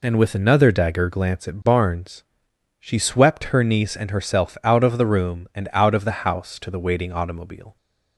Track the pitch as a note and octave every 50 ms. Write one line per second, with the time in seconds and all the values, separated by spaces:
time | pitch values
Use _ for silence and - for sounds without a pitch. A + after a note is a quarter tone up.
0 | - B2 A2+ A2 A2+ - - G2+ G2 A2+ C#3 D3 C#3+ B2 F#2 F#2+ E2+ E2 D#2 F2+
1 | F2+ F2 - F#2+ F#2 F#2 F2+ - - F#2 E2+ G2+ - A#2 A#2+ B2 A2 F2+ F2 F2
2 | F2+ - - - _ _ _ _ _ _ _ _ _ _ _ _ _ - B2 A2
3 | - - - B2 C3 D#3 D#3 - - - - C3 A#2+ A2+ A2 G#2+ G#2+ F#2+ - -
4 | G#2+ F#2+ G2+ G2+ - - - F#2+ F2 - - - - A2+ A#2 A#2+ B2+ B2 A#2 A#2+
5 | B2 G#2+ G#2 G2 F2+ F2+ F2 F2 F2 - _ G2+ G2 - - F#2 G#2 G#2+ G#2 G#2
6 | G2+ A2 G#2 - - F#2+ F2 F2+ - - - - - F#2 F2+ F2+ F2 F2+ F2+ E2+
7 | F2+ F2+ F2 F2 E2+ E2+ E2+ E2 F2 F#2+ F2 - - G#2+ _ _ _ _ _ _
8 | _ _ _